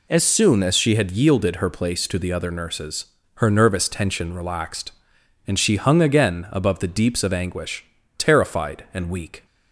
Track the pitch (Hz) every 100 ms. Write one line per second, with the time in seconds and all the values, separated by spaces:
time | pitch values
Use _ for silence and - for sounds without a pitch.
0 | _ 165 - - 214 107 92 - 117 107
1 | 92 95 151 131 90 90 95 - 90 87
2 | - 92 90 87 87 85 85 - 78 -
3 | - _ _ - 110 104 113 95 - -
4 | 101 - 85 90 87 87 82 - - _
5 | _ _ _ _ - 98 - 104 131 165
6 | 156 147 120 85 87 98 98 90 92 90
7 | 117 120 98 90 90 85 80 - _ _
8 | _ - - 151 95 92 73 76 - 92
9 | 85 90 78 - _ _ _